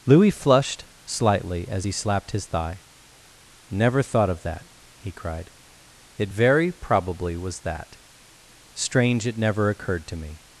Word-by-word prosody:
Louis 175 +10 +9
flushed 135 -5 +3 0.2
slightly 85 -1 0
as 95 0 -4
he 100 - -3
slapped 100 0 -2
his 100 -4 -4
thigh. 85 +3 -5 0.9
"Never 120 +7 +3
thought 110 -6 +2
of 90 -3 -5
that!" - - -8 0.3
he - - -11
cried. 80 -1 -10 0.7
"It 105 -1 -2
very 130 - +4
probably 90 - -2
was 90 -1 -8
that. - - -9 0.8
Strange 120 -2 +2
it 115 -2 -3
never 105 -1 +2
occurred 90 -5 -5
to 85 - -9
me!" 80 0 -13
100 Hz, 140 wpm, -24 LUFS, 90-120 Hz, 0.9 s, Louis